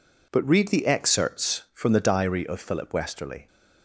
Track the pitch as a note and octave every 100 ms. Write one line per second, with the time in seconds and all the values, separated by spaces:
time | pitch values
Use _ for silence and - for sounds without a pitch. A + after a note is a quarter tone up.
0 | _ _ _ B2+ C3 F3+ G3+ E3+ C3+ C#3
1 | - - E2 - - - - - A#2+ A2
2 | G#2 F#2+ F#2+ F2+ E2 F2 - F2 - E2+
3 | D#2 - C#2+ C2 - _ _ _